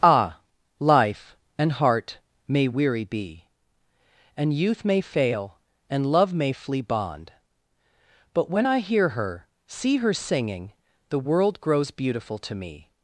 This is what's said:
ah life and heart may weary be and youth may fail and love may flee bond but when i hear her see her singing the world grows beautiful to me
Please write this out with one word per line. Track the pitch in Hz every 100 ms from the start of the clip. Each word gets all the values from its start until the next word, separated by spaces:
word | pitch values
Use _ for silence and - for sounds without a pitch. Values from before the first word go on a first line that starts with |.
ah | 175 139 92 - _ _ _ _
life | 147 143 107 101 - _ _ -
and | 156
heart | 135 139 117 - - _ _ -
may | 139 135
weary | 123 143 117
be | 104 110 92 80 _ _ _ _ _ _ _ _ _
and | - 151
youth | 147 196 226
may | 208 190
fail | - 156 127 113 98 _ _ _ _
and | 139 139
love | 160 196
may | 175 135
flee | 131 - 135
bond | 117 113 95 78 80 _ _ _ _ _ _ _ _ _ _
but | 170 160
when | 190
i | 262 262
hear | 190 220 175
her | 113 101 87 _ _ _
see | - 254 277
her | 233
singing | 185 - 151 113 92 98 _ _ _ _
the | 143
world | 131 170 202 196
grows | 160 147 143
beautiful | - 131 117 - 107
to | - 101
me | 90 76 78 _